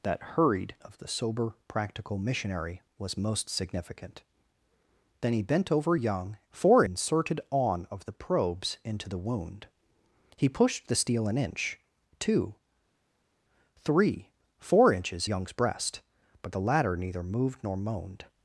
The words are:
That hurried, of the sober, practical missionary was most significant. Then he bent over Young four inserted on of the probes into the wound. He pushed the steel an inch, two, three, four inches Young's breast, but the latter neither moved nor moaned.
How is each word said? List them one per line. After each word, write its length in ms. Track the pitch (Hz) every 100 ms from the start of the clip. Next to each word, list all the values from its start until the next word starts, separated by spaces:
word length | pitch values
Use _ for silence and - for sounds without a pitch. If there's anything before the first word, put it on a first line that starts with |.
That 200 | 101 -
hurried, 520 | - - 160 98 - -
of 140 | - -
the 100 | -
sober, 480 | - 113 110 113 - _
practical 500 | 110 104 - - 101
missionary 640 | 104 131 101 90 82 95 _ _
was 200 | 98 -
most 320 | 104 107 -
significant. 760 | - 92 101 - - 95 - _ _ _ _ _ _ _ _ _ _
Then 120 | 120
he 80 | 117
bent 300 | 98 156 190
over 240 | 156 151
Young 440 | 170 117 95 95 107 _
four 340 | - 180 247
inserted 580 | 107 92 - 160 160 156 -
on 380 | 139 123 87 90
of 160 | 98
the 80 | -
probes 640 | - - 180 90 87 - -
into 240 | 113 107 -
the 80 | 92
wound. 500 | 98 120 85 98 - _ _ _ _ _ _
He 140 | - 139
pushed 380 | - 247 - -
the 80 |
steel 320 | 120 - 117 107
an 100 | 120
inch, 420 | 101 - - - _ _ _ _
two, 360 | - 208 95 - _ _ _ _ _ _ _ _ _ _ _ _
three, 540 | - 151 202 101 - _ _ _
four 340 | - 185 247
inches 380 | 95 - 87
Young's 280 | 104 95 92
breast, 480 | - 120 - - - _ _ _ _
but 100 | 92
the 80 | 95
latter 340 | 98 151 120
neither 280 | 87 92 90
moved 400 | 90 110 131 127
nor 140 | 101 95
moaned. 480 | 104 110 92 95 - _